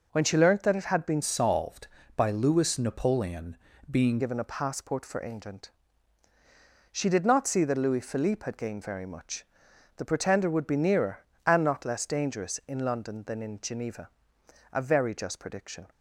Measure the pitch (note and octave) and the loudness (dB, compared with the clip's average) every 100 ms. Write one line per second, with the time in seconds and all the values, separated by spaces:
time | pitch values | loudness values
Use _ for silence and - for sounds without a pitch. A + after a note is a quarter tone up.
0 | _ D#3 D#3 D#3 E3+ G3+ G#3 G3 - F3+ | _ 0 2 6 6 6 2 0 0 -2
1 | D#3+ D3+ - - A#2 E2+ D#2+ - - - | 0 -2 -2 0 2 2 -2 -12 -20 -20
2 | - - A2 G#2 C3+ E3 D#3+ - A#2 - | -10 0 0 2 4 4 2 0 -4 0
3 | B2+ B2+ F#2 E2+ E2+ - _ - - C3+ | 0 0 -2 -6 -10 -14 _ -20 -4 2
4 | B2+ A#2 B2 A#2+ A#2+ - C#3 C3+ - C3+ | 2 2 -2 -4 -6 -6 -6 -6 -6 -8
5 | - - - A2+ G#2 G2 - _ _ _ | -6 -10 -8 -10 -12 -16 -18 _ _ _
6 | _ _ _ _ _ _ _ _ _ - | _ _ _ _ _ _ _ _ _ -2
7 | G3 F3+ G3 C4 C4 G3 D3 C3+ C3+ B2+ | 2 2 4 2 2 2 2 2 2 0
8 | - C3+ E3 G#3+ - - A2+ G#2 G#2 G2 | -2 0 0 0 -6 -6 -6 -6 -8 -8
9 | F#2 E2+ - - _ _ _ - _ - | -8 -12 -12 -14 _ _ _ -20 _ -12
10 | - D#3 F#3+ G3 F#3 D#3+ C#3+ C#3+ E3+ G3 | -2 0 2 2 2 0 0 2 4 2
11 | G2+ F#2+ _ _ - E3+ D3+ C3+ B2+ A#2+ | 2 -4 _ _ 4 4 4 0 -4 -6
12 | - D3 C#3+ A#2 F2+ - - C3+ B2+ A#2+ | -2 -2 -2 -4 -8 -10 -8 -4 -2 -2
13 | A2 G#2+ G#2+ A2 A2 G#2 - A#2+ A#2+ - | -6 -10 -8 -8 -8 -8 -8 -6 -6 -8
14 | E2 _ _ _ _ _ _ - C3 D3+ | -18 _ _ _ _ _ _ -6 2 2
15 | B2 G#2+ F#2 - F#2 G2 - - F#2 _ | 2 -2 -8 -8 -10 -12 -14 -16 -18 _